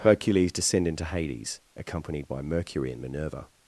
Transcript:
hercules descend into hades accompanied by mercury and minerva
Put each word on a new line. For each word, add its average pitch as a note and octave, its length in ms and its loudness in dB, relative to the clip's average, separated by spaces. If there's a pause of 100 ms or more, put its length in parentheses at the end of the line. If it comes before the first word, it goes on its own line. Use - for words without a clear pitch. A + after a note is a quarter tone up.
hercules G2 500 6
descend F2+ 360 2
into E2 180 -2
hades D#2 560 -6 (140)
accompanied D2+ 520 -6
by C2+ 160 -8
mercury D2+ 520 -2
and A#1+ 80 -12
minerva C#2+ 480 -6 (180)